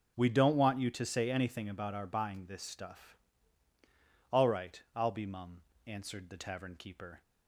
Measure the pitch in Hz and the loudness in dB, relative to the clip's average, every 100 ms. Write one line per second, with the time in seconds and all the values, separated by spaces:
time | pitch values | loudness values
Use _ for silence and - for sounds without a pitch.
0 | _ - 123 113 135 147 135 131 123 - | _ 2 4 8 6 8 4 4 -2 -2
1 | 120 127 117 131 123 - 104 101 104 101 | -2 0 0 2 0 -2 -6 -4 -4 -6
2 | 98 110 107 95 90 95 - - 90 - | -4 -4 -4 -6 -10 -12 -12 -10 -12 -14
3 | - _ _ _ _ _ _ _ _ _ | -20 _ _ _ _ _ _ _ _ _
4 | _ _ _ 131 127 101 92 - _ 117 | _ _ _ 4 6 4 -4 -14 _ -2
5 | 113 110 101 92 87 87 _ _ - 101 | 0 0 -8 -8 -12 -16 _ _ -12 -12
6 | 95 104 90 90 - 90 92 87 95 90 | -10 -12 -14 -12 -8 -8 -10 -14 -16 -14
7 | 90 85 _ _ | -16 -16 _ _